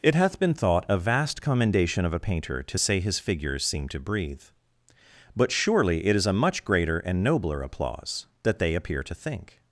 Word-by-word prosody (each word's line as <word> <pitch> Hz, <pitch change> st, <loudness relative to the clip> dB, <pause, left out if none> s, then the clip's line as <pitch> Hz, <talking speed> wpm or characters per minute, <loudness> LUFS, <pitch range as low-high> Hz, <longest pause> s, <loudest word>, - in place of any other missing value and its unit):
It 155 Hz, 0 st, +6 dB
hath 190 Hz, +2 st, +3 dB
been 180 Hz, -4 st, +3 dB
thought 90 Hz, -7 st, +2 dB
a 100 Hz, -, +4 dB
vast 120 Hz, -, 0 dB
commendation 105 Hz, -, +2 dB
of 85 Hz, -, -1 dB
a 85 Hz, -, -1 dB
painter 85 Hz, -4 st, -4 dB
to -, -, -4 dB
say 100 Hz, -2 st, +3 dB
his 100 Hz, +1 st, 0 dB
figures 75 Hz, -8 st, -3 dB
seem 70 Hz, -3 st, -2 dB
to -, -, -8 dB
breathe; 80 Hz, -3 st, -5 dB, 0.9 s
but -, -, +3 dB
surely 85 Hz, +1 st, +2 dB
it 105 Hz, -, +5 dB
is 105 Hz, -, +3 dB
a 100 Hz, -, +2 dB
much 180 Hz, -, +1 dB
greater 85 Hz, -4 st, +1 dB
and 90 Hz, +2 st, -2 dB
nobler 85 Hz, -, +1 dB
applause, 65 Hz, -, -6 dB, 0.2 s
that -, -, +1 dB
they 80 Hz, 0 st, +1 dB
appear 90 Hz, -, -4 dB
to -, -, -10 dB
think. -, -, -10 dB
95 Hz, 200 wpm, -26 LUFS, 85-115 Hz, 0.9 s, It